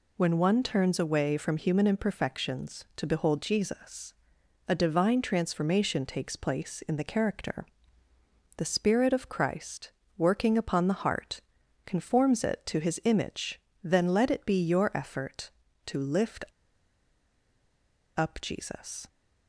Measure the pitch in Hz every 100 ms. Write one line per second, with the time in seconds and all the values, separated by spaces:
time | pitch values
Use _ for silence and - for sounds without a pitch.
0 | _ - 175 170 180 226 254 202 185 175
1 | 160 151 147 147 - 156 - 185 208 196
2 | 208 - 131 - - 131 147 - - -
3 | 151 156 160 147 - 214 185 - - -
4 | - _ _ _ _ _ - 180 170 160
5 | 202 247 - 180 165 - 151 190 196 147
6 | 131 - - - - 139 - - - 151
7 | 147 220 220 - - - - _ _ _
8 | _ _ _ _ _ - 160 - 208 233
9 | 254 254 - - 139 - - - - _
10 | _ - 170 202 226 220 220 180 180 190
11 | - - - - _ _ _ _ - 175
12 | - 240 269 240 - - - 160 160 -
13 | 226 214 - - - - _ _ 170 180
14 | 175 190 254 285 - 190 165 175 208 143
15 | - 135 135 - - _ _ _ - 139
16 | 139 160 226 - - _ _ _ _ _
17 | _ _ _ _ _ _ _ _ _ _
18 | _ - 160 - - - - - - -
19 | - _ _ _